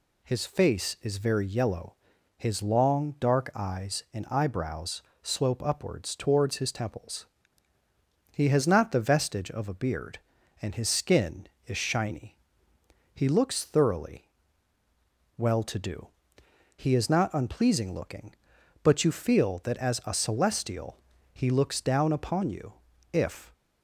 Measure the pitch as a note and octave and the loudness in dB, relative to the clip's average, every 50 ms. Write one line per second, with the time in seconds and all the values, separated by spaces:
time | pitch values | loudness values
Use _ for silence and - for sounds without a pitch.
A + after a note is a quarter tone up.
0 | _ _ _ _ _ - B2+ A2+ - - - - F#3+ E3 A2+ F#2 - - - _ | _ _ _ _ _ -4 -2 -2 -2 -4 2 4 4 4 4 2 -2 -6 -8 _
1 | - A2 G2 G2 G#2 A#2 A2 G#2 G2+ F#2+ G2 A#2+ B2+ A2+ F#2 E2+ F2 - _ _ | -6 -6 -6 -2 0 2 2 2 0 0 0 2 2 2 0 -2 -6 -12 _ _
2 | _ _ _ _ _ _ _ _ - A#2 G#2 - G#2 G#2 A2 A#2 B2+ C#3 C#3 C#3+ | _ _ _ _ _ _ _ _ -4 -4 -2 -2 -2 2 4 4 4 4 2 0
3 | D3 D3+ C#3+ _ B2+ A#2+ B2 C3 B2+ - - G#2+ G2+ F#2+ F#2 F#2+ G2 G2 - - | -2 -4 -4 _ 2 2 2 2 0 -4 -8 -6 -6 -6 -6 -6 -8 -8 -8 -10
4 | - _ - A2 G#2 - B2+ C3+ D3+ D3 A2 F#2 D#2+ D#2+ D#2 D#2+ D#2+ - - - | -10 _ -10 -10 -8 -2 0 0 0 0 -2 -4 -6 -4 -8 -8 -8 -10 -10 -10
5 | _ _ _ _ _ - - - C#3+ B2+ B2+ - - D3 D3 - - - E2 - | _ _ _ _ _ -8 -4 0 0 0 0 -2 -2 -4 -4 -4 -6 -12 -12 -10
6 | - - - - - C#3+ C#3 C#3+ C#3+ C#3 - - C3+ - - - A2 G#2+ - - | -10 -12 -10 -4 0 2 4 4 2 0 -2 -6 -6 -6 -4 -6 -8 -8 -8 -12
7 | - - - - - _ _ _ _ _ _ _ _ _ _ _ _ _ _ _ | -14 -14 -14 -14 -14 _ _ _ _ _ _ _ _ _ _ _ _ _ _ _
8 | _ _ _ _ _ _ _ - D3 C#3 C3+ C#3+ C3+ E3 F#3 A3 A3+ A3+ - B2 | _ _ _ _ _ _ _ 0 2 4 4 4 4 6 4 4 4 4 0 0
9 | A2 - C#3+ D3+ - - - G2+ F#2 - - A2 G#2+ G2+ F#2 - B2+ C3 G#2+ D2 | 4 4 2 2 2 -2 -4 -6 -6 -6 -8 -8 -8 -8 -6 -4 -4 -2 -2 -4
10 | A#1+ - - - _ _ _ _ _ _ _ _ - G#2 F#2+ A#2+ A2+ - - - | -6 -10 -16 -20 _ _ _ _ _ _ _ _ -8 -6 -6 -4 -2 -2 -2 -2
11 | - - F#3 D3 G2 E2 E2+ F#2 - - _ _ _ - - - - - - A#2+ | 2 2 2 2 2 0 -6 -12 -18 -20 _ _ _ -8 -6 -4 -4 -2 0 -2
12 | A2 G#2 G#2+ - - A2 _ _ _ _ _ _ _ _ _ _ _ _ _ _ | -2 -2 -6 -10 -12 -18 _ _ _ _ _ _ _ _ _ _ _ _ _ _
13 | _ _ _ - C#3+ C3+ D3 G#3+ C4+ - - - - - - D#3 D3 A#2 F2+ D#2+ | _ _ _ 0 0 4 4 4 2 2 -2 -6 -6 0 4 4 4 4 2 -2
14 | D2 - - - _ _ _ _ _ _ _ _ _ _ _ _ _ _ _ _ | -6 -12 -16 -18 _ _ _ _ _ _ _ _ _ _ _ _ _ _ _ _
15 | _ _ _ _ _ _ _ - A#2 A#2 A2+ A2+ A2 - - G2+ - F#2+ D#2 - | _ _ _ _ _ _ _ 0 2 2 2 2 0 -2 -6 -6 -6 -6 -8 -8
16 | - - _ _ _ _ _ - _ _ _ _ _ _ _ - - C#3 B2+ B2 | -12 -18 _ _ _ _ _ -20 _ _ _ _ _ _ _ -4 0 2 2 2
17 | G#2+ - D#3 E3+ F#3+ F#3+ - D3+ B2+ - - - A#3 B3+ G#3 A#2+ G#2 F#2 F2 E2+ | 2 2 2 2 2 2 0 -2 -2 -2 -2 0 2 2 2 2 -2 -4 -6 -8
18 | - _ - - - - _ _ _ _ _ _ _ _ _ _ _ D#3+ D3 - | -10 _ -14 -16 -16 -18 _ _ _ _ _ _ _ _ _ _ _ 4 4 6
19 | - E3 - - - - B3 G#3 B2+ G2 F2+ F2+ _ A#2+ B2 - B2+ B2+ A#2+ - | 2 0 0 0 0 2 4 4 4 2 -2 -4 _ -6 -4 -2 0 -2 -2 -2
20 | - A2+ - - - - A2 A#2 E3+ A3 G#3+ - - - F#2+ E2 - - - _ | -4 -6 -4 -2 -2 -2 0 2 2 0 0 -2 -6 -6 -8 -8 -10 -12 -14 _
21 | _ _ _ _ _ _ _ - C3+ B2 B2+ C3 C#3 - - - _ C3 B2+ C#3 | _ _ _ _ _ _ _ -2 0 2 4 2 2 2 -2 -4 _ 2 2 2
22 | D3+ D#3 D3+ C#3+ - - E3 F#3 G3+ C3 F2+ - - G2 - _ _ _ _ _ | 2 2 0 -2 -2 -4 -2 -2 -2 -2 -4 -8 -12 -16 -18 _ _ _ _ _
23 | _ _ - E3 A2+ F2+ - - - - _ _ _ _ _ _ | _ _ 0 0 0 0 -4 -12 -20 -20 _ _ _ _ _ _